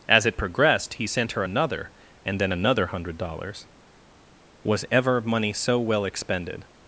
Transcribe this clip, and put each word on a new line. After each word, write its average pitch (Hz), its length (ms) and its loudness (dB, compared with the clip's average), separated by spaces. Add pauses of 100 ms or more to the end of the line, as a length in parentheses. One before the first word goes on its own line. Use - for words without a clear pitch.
As 113 180 6
it 113 120 2
progressed 110 580 2
he 110 120 -4
sent 117 260 -2
her 104 100 -2
another, 101 500 -2 (340)
and 98 140 -2
then 95 140 2
another 98 340 2
hundred 85 300 -6
dollars. 85 500 -8 (960)
Was 107 260 2
ever 127 300 4
money 110 320 0
so 123 260 0
well 110 260 0
expended - 640 -6 (200)